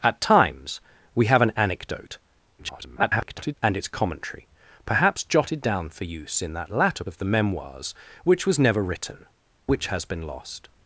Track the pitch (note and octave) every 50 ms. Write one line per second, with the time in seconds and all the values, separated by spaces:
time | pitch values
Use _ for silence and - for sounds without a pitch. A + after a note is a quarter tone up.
0 | - B2 A2 _ - - A3 F#3+ A2 D#2+ C2+ C2+ C2 - - - _ _ _ _
1 | _ _ _ A#2+ A2+ G#2 C3 B2 A#2+ A2 - - G#2+ G2 F#2 - - - - -
2 | - - - - _ _ _ _ _ _ _ _ - - - - - - - -
3 | G3+ - - A2+ - - - - - D3 D3 _ - G#2+ F#2+ D#2+ - - - -
4 | A2 F#2 D#2 D2+ - - - - _ _ _ _ _ - - _ _ - G#2+ G#2
5 | E3+ G3+ F#3+ - - _ - D#3 C#3+ - D#3+ D3+ - A#2+ G2+ F#2 E2 D#2 - -
6 | F#2+ E2+ E2 D#2 D2 - - - F#2 D#2+ D#2+ E2+ F2 - G2+ B2 F3+ G3 - -
7 | - - F2 _ F#2+ F#2+ G#2+ A2 G#2 G#2 F#2+ D#2 C2+ C#2 C2+ C2+ - - - -
8 | - - - - - F3 F3+ F3 - G3 F3 C#3 C3+ A#2 G#2 G#2+ G2+ F2+ E2+ -
9 | - - - - - _ _ _ _ _ _ _ _ - C#3 C#3 - - G2 F2
10 | - _ F2 E2+ D#2+ D2+ C2+ B1+ - - - - - - _ _ _